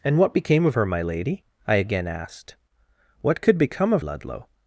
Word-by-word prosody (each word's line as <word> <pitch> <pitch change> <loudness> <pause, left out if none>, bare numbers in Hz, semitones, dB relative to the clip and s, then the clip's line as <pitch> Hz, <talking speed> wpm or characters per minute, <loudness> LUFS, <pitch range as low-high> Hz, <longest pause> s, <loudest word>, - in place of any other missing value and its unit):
"And 145 +2 +2
what 190 +2 +4
became 160 -2 +3
of 150 -6 +1
her, 110 -2 +2
my 90 -3 -3
lady?" 85 - -5 0.2
I 110 - +4
again 95 -2 -1
asked. 85 0 -11 0.7
"What 155 +3 0
could 225 -4 +5
become 180 - +1
of 205 -8 +2
Ludlow. - - -10
140 Hz, 195 wpm, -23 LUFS, -, 0.7 s, could